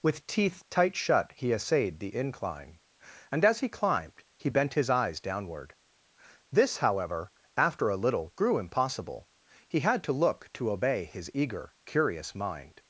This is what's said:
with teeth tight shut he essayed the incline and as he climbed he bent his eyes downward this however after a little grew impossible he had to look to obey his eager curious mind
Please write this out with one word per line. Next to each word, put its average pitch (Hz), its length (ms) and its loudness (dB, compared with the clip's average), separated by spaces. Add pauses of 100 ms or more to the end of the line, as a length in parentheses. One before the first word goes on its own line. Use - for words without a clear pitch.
with 156 220 0
teeth 196 460 0
tight 185 240 2
shut - 400 2
he 123 180 0
essayed 104 460 0
the 98 160 -8
incline 87 640 -6 (540)
and 160 120 2
as 226 140 4
he 254 100 -2
climbed 98 540 -2 (140)
he - 120 -4
bent 139 280 2
his 131 160 2
eyes 113 280 0
downward 92 560 -8 (760)
this 233 260 2
however 90 540 0 (260)
after 139 320 2
a 98 80 0
little 98 380 0
grew 208 240 2
impossible 98 680 -4 (400)
he 165 120 -2
had 196 240 2
to 143 100 -2
look 147 400 0
to 117 160 -2
obey 104 360 0
his 85 280 -10
eager 110 400 -4 (120)
curious 101 500 -2
mind 82 540 -8